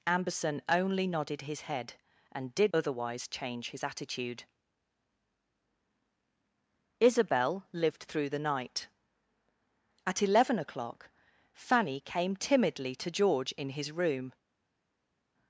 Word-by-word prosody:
Amberson 175 -4 +1
only 190 +2 +3
nodded 150 -4 -3
his 150 0 -7
head, - - -6 0.4
and 130 -2 -8
did 210 0 +5
otherwise 125 -6 -1
change 120 -3 -6
his 140 - -11
attitude. 125 -4 -5 2.5
Isabel 195 - +4
lived 160 -3 0
through 150 -3 -2
the 145 0 -3
night. 140 -4 -2 1.2
At 185 +2 0
eleven 215 +5 +6
o'clock - - -8 0.4
Fanny 220 - +2
came 180 +6 -2
timidly 140 - +2
to 175 - -5
George 165 -8 +3
in 140 -3 -6
his 145 +1 -5
room. 145 -7 -1
150 Hz, 105 wpm, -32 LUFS, 135-185 Hz, 2.5 s, eleven